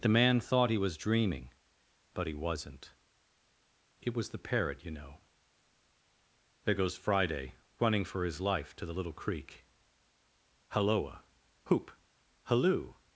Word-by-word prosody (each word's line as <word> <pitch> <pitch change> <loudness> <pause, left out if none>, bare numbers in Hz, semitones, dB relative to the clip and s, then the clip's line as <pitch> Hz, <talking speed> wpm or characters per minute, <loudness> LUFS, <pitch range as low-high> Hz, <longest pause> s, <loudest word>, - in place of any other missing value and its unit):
The 115 - +4
man 120 +3 +7
thought 125 0 +4
he 110 - +3
was 95 -4 0
dreaming, 95 - +1 0.6
but 90 - -1
he 80 - -4
wasn't. 75 -3 -6 1.1
It 120 -1 -3
was 115 -3 -2
the - - -8
Parrot, 70 +3 -1
you 90 - -9
know. 75 -2 -11 1.5
There 105 - +4
goes 95 -2 0
Friday, 90 -9 +1 0.3
running 110 -4 +4
for 90 -1 -3
his 85 0 -4
life 100 -1 -1
to - - -6
the 85 - -6
little 85 -2 -4
creek! - - -7 1.0
Halloa! 105 +1 +1 0.4
Hoop! - - +2 0.5
Halloo!" - - +3
95 Hz, 130 wpm, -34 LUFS, 80-110 Hz, 1.5 s, man